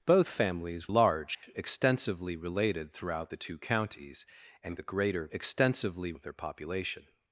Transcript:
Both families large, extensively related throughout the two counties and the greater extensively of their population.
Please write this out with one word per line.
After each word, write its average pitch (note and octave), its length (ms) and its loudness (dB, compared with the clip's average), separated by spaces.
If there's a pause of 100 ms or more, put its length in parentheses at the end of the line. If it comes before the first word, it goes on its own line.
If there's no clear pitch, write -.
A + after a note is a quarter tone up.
Both F3+ 200 8
families E2+ 640 -2
large, F#2+ 640 4
extensively F2+ 800 0
related F2 560 0
throughout E2 400 -6
the D#2 80 -10
two E2 220 -8
counties G#2 640 -4 (380)
and F2 120 -6
the D#2+ 80 -12
greater F#2+ 480 0
extensively F#2 840 0
of - 100 -14
their D2 100 -10
population. E2 720 -6 (260)